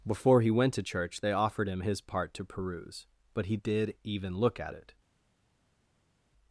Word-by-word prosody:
Before 120 Hz, +4 st, +6 dB
he 115 Hz, 0 st, +4 dB
went 125 Hz, +3 st, +4 dB
to 100 Hz, -, -2 dB
church 90 Hz, -2 st, -4 dB
they 105 Hz, -, +1 dB
offered 105 Hz, 0 st, +1 dB
him 95 Hz, -1 st, -4 dB
his 100 Hz, +1 st, -2 dB
part 90 Hz, -5 st, -4 dB
to 100 Hz, -, -8 dB
peruse, 95 Hz, -3 st, -9 dB, 0.3 s
but -, -, -3 dB
he 110 Hz, +1 st, -1 dB
did 105 Hz, 0 st, -1 dB
even 100 Hz, -4 st, -5 dB
look 120 Hz, +2 st, +2 dB
at -, -, -8 dB
it. -, -, -18 dB
105 Hz, 175 wpm, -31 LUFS, 95-110 Hz, 0.3 s, Before